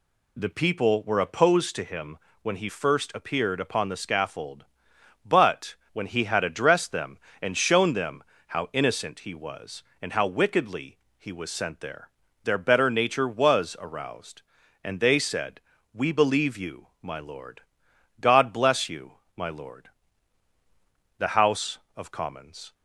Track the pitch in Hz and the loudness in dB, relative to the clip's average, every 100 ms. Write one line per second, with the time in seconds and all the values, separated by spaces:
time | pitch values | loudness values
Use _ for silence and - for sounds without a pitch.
0 | _ _ _ - 98 - 170 175 117 107 | _ _ _ -6 -6 0 -2 4 4 4
1 | 104 107 95 - 170 180 - - 87 87 | 2 0 0 4 4 4 0 -8 -8 -8
2 | 76 78 _ _ 110 95 104 - 139 143 | -10 -14 _ _ -8 -6 -8 -2 0 0
3 | - 117 - 139 107 92 92 113 101 92 | -2 -12 -6 -2 -2 -2 -2 -2 -2 -6
4 | - 101 95 - 73 71 - _ _ _ | -2 0 0 -4 -10 -12 -20 _ _ _
5 | - _ 104 175 127 - - - _ 110 | -20 _ 2 6 6 4 -10 -18 _ -6
6 | 98 120 104 107 90 82 135 175 - 87 | -2 -2 2 2 0 2 4 4 0 -6
7 | 69 73 - - 98 92 - 175 185 110 | -8 -12 -20 -10 -6 -2 4 4 4 0
8 | 80 69 _ _ _ 85 87 131 139 - | -4 -8 _ _ _ -6 -4 0 0 0
9 | 80 73 101 80 78 67 57 - _ _ | -8 -12 -14 -12 -12 -14 -16 -18 _ _
10 | 92 110 101 92 196 185 117 87 67 _ | -6 0 0 2 0 0 -4 -10 -12 _
11 | _ _ 104 85 80 - 90 73 69 71 | _ _ -12 -10 -10 -6 -6 -8 -14 -14
12 | - _ _ _ - 101 90 123 131 113 | -20 _ _ _ -2 0 4 4 6 2
13 | 113 - 131 107 147 120 85 - 87 78 | 0 -2 -4 2 4 4 0 -10 -10 -10
14 | 65 58 - - _ _ _ _ 98 95 | -10 -12 -18 -20 _ _ _ _ -8 2
15 | 120 143 - 85 67 - _ _ _ 107 | 4 4 0 -4 -6 -12 _ _ _ -6
16 | 147 151 143 139 147 104 87 64 - _ | -4 -2 0 0 -2 -6 -12 -12 -20 _
17 | 90 80 73 69 64 - _ _ _ _ | -10 -10 -10 -14 -16 -20 _ _ _ _
18 | _ _ 120 127 127 110 131 127 - 78 | _ _ 6 6 4 2 2 2 -4 -10
19 | 65 _ _ - 85 78 65 64 - _ | -14 _ _ -8 -8 -8 -14 -16 -20 _
20 | _ _ _ _ _ _ _ _ _ _ | _ _ _ _ _ _ _ _ _ _
21 | _ _ 95 113 107 104 - - _ - | _ _ 0 4 4 2 -6 -10 _ -16
22 | 87 - 78 67 69 - - _ | -14 -8 -8 -8 -20 -20 -20 _